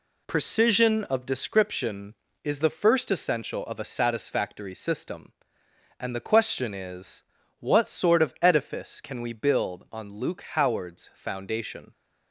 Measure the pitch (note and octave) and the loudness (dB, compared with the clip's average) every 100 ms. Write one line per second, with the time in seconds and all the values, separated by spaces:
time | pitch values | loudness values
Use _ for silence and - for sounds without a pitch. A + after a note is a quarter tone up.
0 | _ _ - D#3+ - - A#3 G#3 A3+ A3 | _ _ -4 -2 0 4 4 4 4 2
1 | - C3 B2 C3 - A3 G#3 - A#2 G2+ | 0 -4 -2 -2 2 2 2 -2 -4 -6
2 | G2+ - _ _ D3 C#3+ D3+ - G#3 B3+ | -12 -18 _ _ -6 0 -2 2 2 4
3 | - F#3 - A#2 A2+ G#2+ F#2 A2 G#2 - | 2 0 0 -2 -4 -6 -6 -6 -4 0
4 | A#2+ A#2 - A#2+ G#2 - G2+ F#2 - D#3+ | 0 0 -2 -2 -4 -6 -8 -4 -2 -2
5 | - E2+ - _ _ _ _ _ _ _ | -4 -10 -12 _ _ _ _ _ _ _
6 | B2+ A#2+ - A3 A3 - A#2+ G2 F#2 F2+ | -6 -6 4 4 4 -2 -4 -4 -8 -8
7 | F#2 - _ _ _ _ B2 F#3+ - - | -8 -12 _ _ _ _ 2 2 2 0
8 | F3 E3+ D3+ - F3+ D#3 - G2+ - - | 4 6 4 4 4 4 0 -8 -6 -8
9 | - B2 A#2+ A2+ C#3+ B2+ G2+ F2+ - A2 | -8 -8 -6 0 2 2 0 -6 -10 -12
10 | G#2 G2+ C3+ F3+ - - C3+ A2 F2+ E2+ | -10 -6 -4 -6 -4 0 2 0 -6 -10
11 | - _ - G2 G2 A2+ A2+ F2 D#2 _ | -16 _ -8 -6 -4 -6 -6 -12 -16 _
12 | _ _ _ | _ _ _